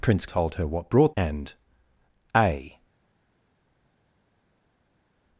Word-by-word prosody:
Prince 105 -9 +2
Told 80 -3 -2
her 80 - -3
what 85 +3 -6
brought 145 +5 +5
and 75 -7 -4 0.8
a. 70 -2 +1
85 Hz, 80 wpm, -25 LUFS, 75-95 Hz, 0.8 s, brought